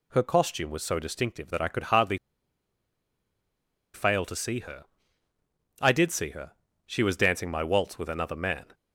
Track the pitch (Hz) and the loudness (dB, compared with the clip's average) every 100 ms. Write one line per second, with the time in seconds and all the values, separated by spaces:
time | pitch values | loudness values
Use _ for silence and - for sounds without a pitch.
0 | _ 127 123 175 165 - 76 78 - 85 | _ 0 4 2 2 -4 -6 -6 -2 -4
1 | 78 - 120 - 78 82 80 - - 113 | -4 -4 -4 -4 -6 -4 -2 -4 2 4
2 | 107 98 _ _ _ _ _ _ _ _ | 4 -2 _ _ _ _ _ _ _ _
3 | _ _ _ _ _ _ _ _ _ - | _ _ _ _ _ _ _ _ _ -2
4 | 101 101 87 90 - 117 80 69 - _ | 0 0 -2 -6 -6 -6 -8 -16 -18 _
5 | _ _ _ _ _ _ _ _ 139 127 | _ _ _ _ _ _ _ _ 4 4
6 | 170 - 73 76 69 _ _ _ _ - | 2 0 -6 -8 -14 _ _ _ _ 0
7 | 104 90 95 90 90 80 80 98 92 - | 2 4 2 2 -2 -4 2 2 2 -6
8 | 82 82 82 78 92 80 - _ _ | -6 -4 -4 -2 -4 -4 -8 _ _